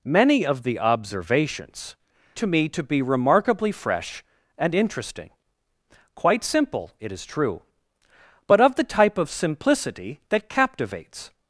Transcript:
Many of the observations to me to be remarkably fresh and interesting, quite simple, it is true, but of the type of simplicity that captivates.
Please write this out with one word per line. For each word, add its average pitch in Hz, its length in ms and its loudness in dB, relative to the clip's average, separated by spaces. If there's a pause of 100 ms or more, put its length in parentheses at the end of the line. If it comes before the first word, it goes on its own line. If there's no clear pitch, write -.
Many 226 400 4
of 139 200 -2
the 120 160 -2
observations 110 1160 -2 (380)
to - 140 -4
me 160 220 2
to 160 140 -6
be 139 200 -2
remarkably 156 680 2
fresh - 540 -6 (320)
and 160 160 -2
interesting, 135 560 -4 (880)
quite 208 280 0
simple, 147 560 -2
it 107 120 -10
is 92 160 -12
true, 120 340 -4 (880)
but 202 120 8
of 254 160 6
the 320 80 0
type 208 360 2
of 165 100 -2
simplicity 147 880 -2 (100)
that 214 200 -2
captivates. 117 840 -4 (180)